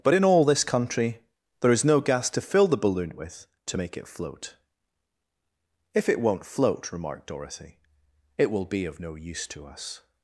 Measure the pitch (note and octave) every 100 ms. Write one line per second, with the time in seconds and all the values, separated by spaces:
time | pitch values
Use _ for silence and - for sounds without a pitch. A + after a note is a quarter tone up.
0 | C3+ F3+ F#3+ F3+ C#3+ C#3+ - B2+ A#2+ -
1 | A#2 A#2 _ _ _ _ B2 A#2 D3 D3
2 | C#3 B2+ - - - F#3+ G3 A#2+ G#2 F#2
3 | F2 E2+ F2 - - _ - F#2+ F2 -
4 | - - E2 C2+ - _ _ _ _ _
5 | _ _ _ _ _ _ _ _ _ G#3+
6 | G#3 - A2+ F#2 - - B2 - - F2
7 | D#2+ C2+ - D2 C#2+ - D#2 _ _ _
8 | _ _ _ - C#3+ G#2 F#2 G2+ F2 D2+
9 | E2+ D#2+ E2 E2 - D2+ C#2+ - - -
10 | _ _